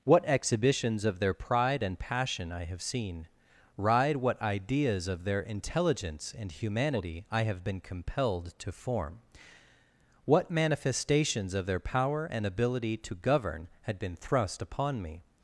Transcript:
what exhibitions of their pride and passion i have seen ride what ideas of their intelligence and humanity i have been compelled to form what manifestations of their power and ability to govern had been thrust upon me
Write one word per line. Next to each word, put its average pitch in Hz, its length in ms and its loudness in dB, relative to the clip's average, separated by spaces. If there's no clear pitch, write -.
what 160 220 8
exhibitions 120 800 2
of 95 140 2
their 95 160 2
pride 123 480 0
and 92 160 -2
passion 123 520 -4
i 87 140 -6
have 87 160 -8
seen 90 460 -6
ride 123 400 4
what 123 240 2
ideas 104 680 0
of 90 180 -4
their 101 160 2
intelligence 107 920 -2
and 101 160 -8
humanity 104 800 -2
i 113 140 0
have 95 200 -2
been 95 180 -4
compelled 90 760 -4
to - 140 -8
form 90 500 -4
what 165 240 4
manifestations 147 1040 0
of 92 140 0
their 92 140 2
power 143 440 -2
and 113 220 -4
ability 117 500 0
to - 180 -10
govern 90 540 0
had 98 160 -4
been 87 180 -6
thrust - 460 0
upon 135 400 -4
me 82 200 -10